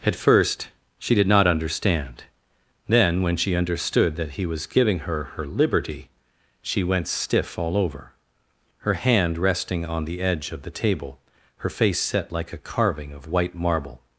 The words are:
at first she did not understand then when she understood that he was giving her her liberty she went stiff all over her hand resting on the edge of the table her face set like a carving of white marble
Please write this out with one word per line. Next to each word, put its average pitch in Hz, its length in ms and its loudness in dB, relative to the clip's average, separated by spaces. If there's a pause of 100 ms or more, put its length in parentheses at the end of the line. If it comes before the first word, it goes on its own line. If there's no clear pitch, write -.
at 101 120 2
first - 540 2 (280)
she - 160 -2
did 104 140 4
not 98 200 6
understand 80 760 0 (640)
then 92 340 4
when 87 160 2
she 90 180 -2
understood 87 600 0
that 78 160 -6
he 92 140 -4
was 82 200 -4
giving 110 340 2
her 78 240 -4 (120)
her 78 100 -6
liberty 87 640 -2 (520)
she - 220 -2
went 90 240 0
stiff - 500 -2
all 85 200 -2
over 90 360 -4 (640)
her 101 160 0
hand 90 420 2
resting 87 480 0
on 80 200 -4
the 87 160 -6
edge 90 300 -2
of 73 120 -10
the 71 80 -10
table 80 480 -4 (380)
her - 120 -4
face 101 300 0
set - 340 -4
like 85 220 -4
a 85 40 -10
carving 76 540 -2
of 71 160 -14
white 90 260 0
marble 80 480 -2 (160)